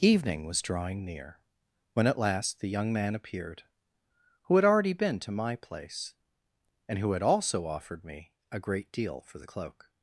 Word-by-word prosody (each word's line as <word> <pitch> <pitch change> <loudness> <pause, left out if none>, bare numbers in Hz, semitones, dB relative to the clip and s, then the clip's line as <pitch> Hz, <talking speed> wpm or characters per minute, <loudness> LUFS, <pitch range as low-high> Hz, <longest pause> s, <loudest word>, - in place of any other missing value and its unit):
Evening 175 - +6
was 80 +1 +1
drawing 90 +2 -4
near, 75 -7 -12 0.5
when 110 +2 +5
at 130 - +3
last 100 -4 0
the 105 - -4
young 105 +3 -1
man 105 -2 0
appeared, 110 - -9 0.8
who 180 - +5
had 190 +1 +8
already 205 -2 +7
been 200 +2 0
to 105 - -8
my 110 +3 -2
place, - - -9 0.7
and 105 - -2
who 105 +1 +1
had 95 -1 -1
also 195 - +3
offered 80 +1 -8
me 80 +1 -15 0.2
a - - -5
great 100 -1 -4
deal 115 -5 -4
for - - -17
the - - -17
cloak. - - -11
105 Hz, 180 wpm, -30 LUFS, 90-120 Hz, 0.8 s, had